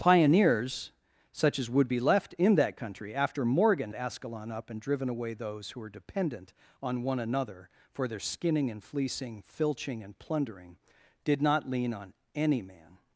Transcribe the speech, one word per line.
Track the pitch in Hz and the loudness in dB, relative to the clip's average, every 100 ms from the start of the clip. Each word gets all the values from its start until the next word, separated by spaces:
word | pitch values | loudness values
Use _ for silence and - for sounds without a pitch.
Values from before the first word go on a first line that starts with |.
Pioneers, | 180 180 147 180 190 113 127 - - _ _ _ _ | 8 8 8 8 6 2 -2 -8 -12 _ _ _ _
such | - 151 - | 0 0 0
as | 117 | 0
would | 127 127 | 2 2
be | 123 | 2
left | 127 196 - - | 2 2 0 2
in | 190 | 4
that | 180 117 | 6 4
country | - 113 98 104 | -2 -10 -8 -8
after | 123 139 - | -2 -2 0
Morgan | 120 143 220 165 107 | 0 4 4 2 -2
Ascalon | 107 123 - 123 113 110 | -6 -8 -8 -10 -10 -8
up | 113 - | -10 -8
and | 110 | -10
driven | 139 139 131 | -4 -2 -2
away | 117 117 | -4 -6
those | 110 113 107 104 | -6 -8 -8 -12
who | 127 | -12
were | 107 | -14
dependent | 101 - 196 175 110 87 _ _ _ | -14 -8 -4 -2 -4 -14 _ _ _
on | 131 123 | -4 -2
one | 123 127 | -2 -2
another | 113 135 127 92 95 _ _ | -2 -2 -4 -10 -20 _ _
for | - 127 | -6 -4
their | 104 | -4
skinning | - - 170 156 131 | -8 -4 0 0 0
and | 107 | -4
fleecing, | - 147 135 - 123 104 | -8 -4 -4 -6 -10 -12
filching | - - 151 143 - 117 | -16 -2 -2 -2 -6 -8
and | 98 - | -10 -16
plundering, | - 156 127 95 90 87 _ _ _ _ | -4 -2 -2 -6 -16 -20 _ _ _ _
did | - 139 | 0 2
not | 147 151 135 | 4 2 0
lean | 127 123 | -2 -2
on | 107 95 _ _ | -4 -10 _ _
any | 147 151 131 | -2 0 0
man. | 95 90 80 92 _ | -2 -16 -20 -20 _